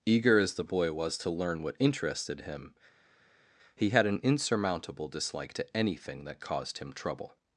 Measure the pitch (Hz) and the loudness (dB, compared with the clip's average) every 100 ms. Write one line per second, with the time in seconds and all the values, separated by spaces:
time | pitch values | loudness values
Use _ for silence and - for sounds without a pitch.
0 | - 113 120 107 95 - 82 92 85 78 | 6 6 8 6 6 -2 -2 2 2 0
1 | 82 - 92 85 87 82 78 - 139 139 | -2 -2 -2 0 -2 -2 -4 2 2 2
2 | 78 - - 71 - 71 67 _ _ _ | -4 -4 -6 -8 -8 -10 -12 _ _ _
3 | _ _ _ _ _ _ - - 104 117 | _ _ _ _ _ _ -20 -2 4 4
4 | 104 101 127 143 - 110 98 85 - 71 | 4 2 2 0 0 0 0 -2 -6 -10
5 | 76 80 - 73 69 - - - 110 80 | -8 -6 -6 -6 -8 -8 -6 0 -2 -2
6 | - 69 71 67 - 71 64 - 69 - | -10 -12 -12 -12 -6 -6 -4 -10 -12 -8
7 | 85 64 - _ _ | -8 -6 -10 _ _